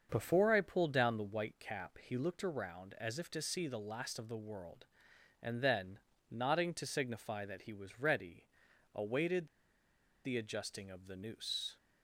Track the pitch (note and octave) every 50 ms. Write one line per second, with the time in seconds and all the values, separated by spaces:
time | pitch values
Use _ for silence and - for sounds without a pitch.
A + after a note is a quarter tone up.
0 | _ - - A2+ - - E3 F3+ G#3 A3 A3 G#3 F#3+ - - F#3+ E3+ D3+ C3 C3+
1 | A#2+ A#2+ A2+ G#2+ G#2 G2+ G#2 A2 G#2+ A2+ - _ - - A2 G2 F2 - _ -
2 | - - B2 B2 C3+ F3 - - - F#3 D3+ B2+ G2 F2+ E2+ F2+ F#2+ G2 - -
3 | A2+ A2+ A#2 D3+ F3 - - D#3 D3+ - - F#3 F3 C#3+ B2 A2 G#2 G#2 G#2+ A#2
4 | B2+ - - - A2+ A2 A#2 A2 G#2+ G#2+ G#2+ G2 F2 E2+ - - - _ _ _
5 | - - - - - _ _ _ A#2 A#2 A#2 A#2+ C3 C3+ A#2+ G2+ F#2 F#2 G2 -
6 | _ _ _ _ _ _ A#2 A2+ B2 C3+ D#3 E3 F3 F3 E3 - C#3+ C3 - D3+
7 | C3+ B2 A#2 G#2+ - - A2 G#2 G2+ G2 G2 F#2 - - G#2+ G2+ G2 F#2 - A2+
8 | C3 D#3 C#3+ A2 G2+ F2 E2+ - _ _ _ _ _ _ _ _ _ _ _ -
9 | G#2+ G#2 A#2+ C#3 E3 E3+ F3+ F3+ D#3+ - _ _ _ _ _ _ _ _ _ _
10 | _ _ _ _ _ C3+ B2 A#2 A2 A2 - G#2+ G2 - - - G2 F#2+ F#2+ F#2
11 | F#2+ F#2+ F#2+ F#2 G2 A2+ - - - - - - - - - _ _ _ _ _